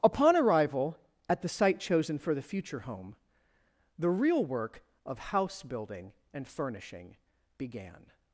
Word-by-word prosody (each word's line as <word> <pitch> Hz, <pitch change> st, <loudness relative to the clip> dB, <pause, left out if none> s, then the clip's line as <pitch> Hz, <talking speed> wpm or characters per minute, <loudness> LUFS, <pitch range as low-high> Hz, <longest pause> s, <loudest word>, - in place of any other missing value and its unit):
Upon 290 Hz, +9 st, +7 dB
arrival 155 Hz, -, +3 dB, 0.3 s
at 175 Hz, +1 st, +1 dB
the 175 Hz, -, -2 dB
site 190 Hz, +1 st, +3 dB
chosen 165 Hz, -5 st, +1 dB
for 155 Hz, +2 st, -1 dB
the 140 Hz, -, -4 dB
future 145 Hz, -2 st, -7 dB
home, 105 Hz, -6 st, -12 dB, 0.8 s
the 175 Hz, +2 st, +1 dB
real 285 Hz, -, +3 dB
work -, -, -6 dB, 0.2 s
of -, -, -8 dB
house 195 Hz, -1 st, -2 dB
building 105 Hz, -7 st, -10 dB, 0.2 s
and 135 Hz, -3 st, -10 dB
furnishing 100 Hz, -10 st, -9 dB, 0.4 s
began. 115 Hz, -9 st, -12 dB
150 Hz, 135 wpm, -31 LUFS, 120-195 Hz, 0.8 s, Upon